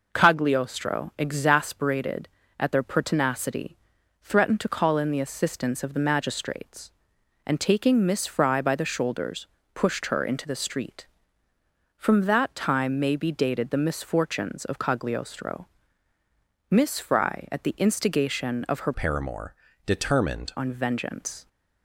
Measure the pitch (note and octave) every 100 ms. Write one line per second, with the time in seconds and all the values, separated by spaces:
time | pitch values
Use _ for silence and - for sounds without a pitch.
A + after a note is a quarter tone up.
0 | _ - F3 D#3+ D3 C3 B2+ - - A#1
1 | - - D3 C#3+ D3 D3 - - C#3+ C3+
2 | - - - _ _ - C#3+ C3+ - -
3 | - D#3 C3 B2 - - - - _ _
4 | _ _ - G3+ G3 A3 - - E3 D3+
5 | D3+ C#3+ C3+ - E3 - B2+ B2 C#3 C#3
6 | D3 D3 C#3 - - - - - - _
7 | _ _ _ _ - D3+ - G#3 B3+ B3+
8 | F#3 G#3 - - C#3 C3+ C3+ C#3 D#3+ -
9 | B2 - B1+ - - _ _ - F#3+ -
10 | - - - C3+ D3 C3 - C#3 - -
11 | - _ _ _ _ _ _ _ _ _
12 | - G#3+ G3 A3 C4+ - - C3+ C3 C3+
13 | C#3+ C#3+ D#3+ D3+ C3 B2 A#2 C#3 D#3 -
14 | - E3 D#3+ - G2+ - - C#3+ - B2
15 | A#2+ A#2 - - - G1+ - _ _ _
16 | _ _ _ _ _ _ _ G3+ D4+ -
17 | - A#2+ - - - C#3+ D3 - G3+ -
18 | G#3 D#3 C#3 - B2+ A#2+ - C#3+ - C3
19 | D#2+ D2 C2+ G#1+ G#1+ _ _ _ - G2
20 | - C#3 F2 A1+ - - C3 B2 B2 B2
21 | - - - - - _ _ _